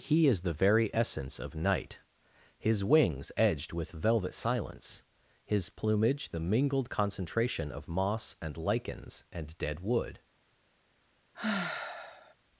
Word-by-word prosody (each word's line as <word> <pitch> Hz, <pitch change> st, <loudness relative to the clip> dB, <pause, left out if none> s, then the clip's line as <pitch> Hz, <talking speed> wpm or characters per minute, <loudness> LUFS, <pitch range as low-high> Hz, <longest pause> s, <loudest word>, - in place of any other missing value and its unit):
He 155 Hz, 0 st, +4 dB
is 110 Hz, -10 st, +4 dB
the 85 Hz, -4 st, -2 dB
very 105 Hz, +4 st, +5 dB
essence 110 Hz, -, 0 dB
of -, -, -7 dB
night, 90 Hz, +4 st, -1 dB, 0.6 s
his 110 Hz, -2 st, +1 dB
wings 100 Hz, -, +4 dB
edged -, -, +2 dB
with 85 Hz, -1 st, -4 dB
velvet 95 Hz, +4 st, +1 dB
silence, -, -, -2 dB, 0.4 s
his 100 Hz, -6 st, +1 dB
plumage 110 Hz, +6 st, +1 dB
the 85 Hz, -, -5 dB
mingled 125 Hz, -, +1 dB
concentration 100 Hz, -3 st, -1 dB
of 70 Hz, +1 st, -9 dB
moss 95 Hz, +6 st, 0 dB
and 80 Hz, -4 st, -6 dB
lichens -, -, -3 dB
and 80 Hz, -1 st, -8 dB
dead 75 Hz, +3 st, -3 dB
wood. 115 Hz, +5 st, -1 dB
100 Hz, 120 wpm, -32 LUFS, 80-115 Hz, 0.6 s, very